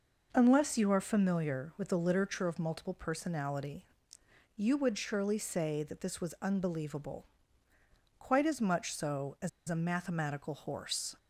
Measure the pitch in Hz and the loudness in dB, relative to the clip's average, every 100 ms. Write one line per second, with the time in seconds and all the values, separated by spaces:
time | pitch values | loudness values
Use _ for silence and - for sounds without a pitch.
0 | _ _ _ - 247 269 302 - 202 196 | _ _ _ 4 8 8 4 2 4 4
1 | - 214 185 175 156 131 151 - 185 180 | 4 2 4 4 0 -2 -6 -8 0 2
2 | 170 180 196 - 180 160 160 160 - 180 | 4 2 0 -2 -2 -2 -4 -4 -8 -8
3 | - 160 180 165 143 143 143 143 _ _ | -6 -6 -4 -4 -4 -4 -6 -12 _ _
4 | _ - _ - _ - 208 285 269 208 | _ -20 _ -20 _ -2 0 2 2 0
5 | - 208 202 214 - 180 156 151 151 165 | -2 -2 0 -2 -2 -2 0 -2 -4 -6
6 | 185 - 170 - 190 196 180 160 151 147 | -8 -4 -8 -4 -2 0 0 -2 -6 -8
7 | 143 - - _ _ _ _ _ _ _ | -8 -12 -14 _ _ _ _ _ _ _
8 | _ _ - 262 302 285 202 170 - - | _ _ 2 4 4 2 2 2 -2 -4
9 | 151 139 139 - 175 _ - 165 170 175 | -4 -2 -6 -6 -8 _ -4 -2 0 -2
10 | 185 170 147 143 - 143 - 110 - - | -2 -4 -4 -4 -8 -8 -8 -8 -6 -6
11 | - - | -6 -10